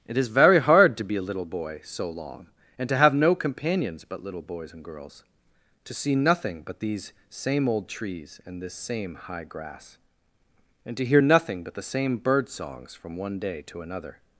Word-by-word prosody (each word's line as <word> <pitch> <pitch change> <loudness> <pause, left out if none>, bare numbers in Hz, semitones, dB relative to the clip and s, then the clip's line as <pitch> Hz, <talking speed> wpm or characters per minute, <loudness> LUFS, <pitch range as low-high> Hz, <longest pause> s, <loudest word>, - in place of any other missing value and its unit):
It 115 - -7
is 135 -1 +1
very 170 - +8
hard 160 +6 +7
to 110 - -5
be 105 0 -5
a 100 - -3
little 95 -1 -6
boy 80 -2 -9
so - - -7
long 80 -2 -13 0.3
and 130 0 -6
to 135 - 0
have 150 +1 +7
no 155 +5 +4
companions 150 - -4
but - - -11
little 95 -3 -10
boys 80 +1 -12
and 80 -2 -17
girls, 75 -2 -16 0.6
to - - -11
see 140 -1 -2
nothing 135 - +1
but - - -13
these 105 -3 -6 0.2
same 135 0 -2
old 110 -5 -2
trees 90 -9 -10
and 90 0 -13
this 90 0 -10
same 95 -2 -7
high - - -11
grass, - - -14 0.9
and 120 - -9
to 130 - -2
hear 145 +3 +6
nothing 150 - +3
but - - -13
the - - -9
same 130 -2 -3
bird 130 +2 0
songs - - -12
from 85 0 -14
one 100 +1 -7
day 95 -7 -7
to 85 - -13
another." 90 +2 -12
105 Hz, 200 wpm, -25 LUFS, 85-140 Hz, 0.9 s, very